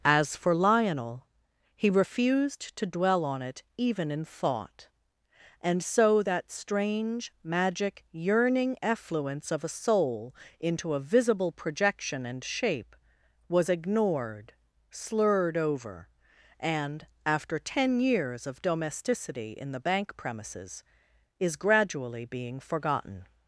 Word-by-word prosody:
As 150 0 +5
for 175 -1 +2
Lionel, 165 - +3 0.5
he 210 - +3
refused 255 +8 +2
to 220 - -3
dwell 180 0 +2
on 135 -3 -3
it 130 +2 -9 0.2
even 230 -10 0
in 150 +2 -4
thought. - - -4 0.7
And 175 +1 +1
so 215 +2 +5
that 190 -4 -2
strange, 215 +3 -2
magic, 180 +4 -1
yearning 245 +9 +3
effluence 160 -9 -3
of 160 0 -2
a - - -4
soul 130 - +1 0.3
into 165 -1 -2
a 140 - -1
visible 195 - +3
projection 155 -4 -1
and 125 +1 -8
shape - - -2 0.5
was 175 0 +3
ignored, 170 - 0 0.4
slurred 205 -6 +1
over, 120 - -3 0.5
and, 155 0 -3 0.2
after 155 +1 0
ten 260 - +1
years 150 - +1
of 135 -1 -9
domesticity 160 - -2
in 135 +5 -10
the 130 - -7
bank 190 +7 0
premises, 105 -6 -10 0.6
is 175 -4 0
gradually 155 - +2
being 125 +1 -8
forgotten. 140 - -3
165 Hz, 120 wpm, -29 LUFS, 140-205 Hz, 0.7 s, As